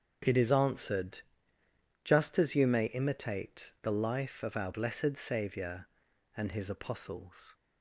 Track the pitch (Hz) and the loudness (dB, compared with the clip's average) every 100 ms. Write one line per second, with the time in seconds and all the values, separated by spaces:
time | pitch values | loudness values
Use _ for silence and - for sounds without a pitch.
0 | _ _ - 123 117 135 135 - - 101 | _ _ 2 4 6 6 4 0 -2 -2
1 | 92 - _ _ _ _ _ _ _ _ | -4 -12 _ _ _ _ _ _ _ _
2 | - 151 156 - 156 147 131 120 110 127 | 4 4 4 2 2 4 4 4 2 0
3 | 139 135 - 98 - - - _ 110 104 | -2 -2 -4 -4 -6 -14 -20 _ -2 0
4 | 110 127 135 - 113 - 95 - 113 - | 0 -2 -4 -6 -6 -4 -4 -4 -4 0
5 | 151 139 - 117 101 101 90 90 - _ | -2 -2 -4 -2 -2 -4 -6 -8 -14 _
6 | _ _ _ - 104 104 98 98 - 117 | _ _ _ -6 -4 -4 -6 -8 -6 -8
7 | - 90 92 - - - _ _ | -8 -10 -12 -18 -18 -20 _ _